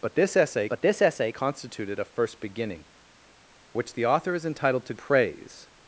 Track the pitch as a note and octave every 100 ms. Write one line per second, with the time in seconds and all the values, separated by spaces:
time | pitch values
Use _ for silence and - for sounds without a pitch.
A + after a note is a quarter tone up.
0 | A2 - F#3 F#3+ D3+ A#2+ G#2+ A#2 F#3 G3+
1 | F#3 - A2+ - C3+ C#3+ B2+ - G2+ G2+
2 | G2 - A2+ - G#2+ G2 A2+ E2+ D2+ -
3 | _ _ - _ _ _ - A2+ - -
4 | A#2 D3+ - F3 D#3+ D3+ C3+ B2+ - A2
5 | - C#3 G#2 - - - - _